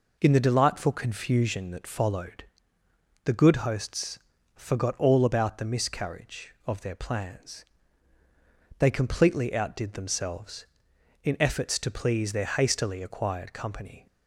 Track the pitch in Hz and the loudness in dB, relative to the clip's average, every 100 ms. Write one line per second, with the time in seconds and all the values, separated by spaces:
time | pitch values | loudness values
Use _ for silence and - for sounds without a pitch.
0 | _ _ 156 135 127 123 143 - 143 - | _ _ 4 6 6 6 4 4 -2 -2
1 | 123 104 - 123 113 98 92 87 - - | -6 -6 0 2 2 -2 -8 -10 -10 -2
2 | 110 98 90 - - _ _ _ _ _ | 0 0 -8 -16 -20 _ _ _ _ _
3 | _ _ - 120 151 147 113 107 - - | _ _ -4 6 6 6 -2 -4 -6 -10
4 | - - _ _ _ _ - 123 120 - | -10 -12 _ _ _ _ -4 0 0 2
5 | 139 131 123 117 110 - 110 117 - - | 4 6 4 2 0 -2 -6 -4 -4 -6
6 | 90 85 - - - _ - 104 98 87 | -8 -10 -16 -18 -18 _ -8 -6 -8 -10
7 | - 117 92 - - - _ _ _ _ | -6 -6 -6 -12 -18 -20 _ _ _ _
8 | _ _ _ _ _ _ _ - 135 - | _ _ _ _ _ _ _ 0 2 2
9 | 127 - 170 151 120 113 104 - 104 101 | -2 4 4 4 -2 -2 -4 -4 -8 -6
10 | 95 - 92 87 104 - - _ _ _ | -6 -4 -4 -8 -12 -18 -18 _ _ _
11 | _ _ 147 - 143 - - - - - | _ _ -4 0 0 0 -4 -4 -4 -2
12 | 123 113 107 107 95 - 135 - 107 92 | 0 0 -2 -2 -2 0 0 0 -2 -4
13 | 92 - 104 90 95 - 110 101 101 - | -10 -4 -4 -4 -10 -10 -10 -8 -14 -16
14 | _ _ | _ _